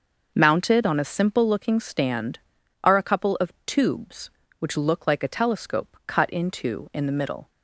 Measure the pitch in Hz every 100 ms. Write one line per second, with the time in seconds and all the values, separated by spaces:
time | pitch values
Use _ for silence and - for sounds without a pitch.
0 | _ _ _ - 156 165 - 233 220 147
1 | 143 - 208 240 226 208 - 226 - -
2 | 131 120 113 - _ _ _ _ 180 196
3 | - 196 202 196 180 _ - - 226 -
4 | - - - _ _ _ 160 - 147 -
5 | - 147 135 - 233 202 - 104 - _
6 | - - 156 175 175 - 127 107 - 151
7 | 139 143 139 139 - _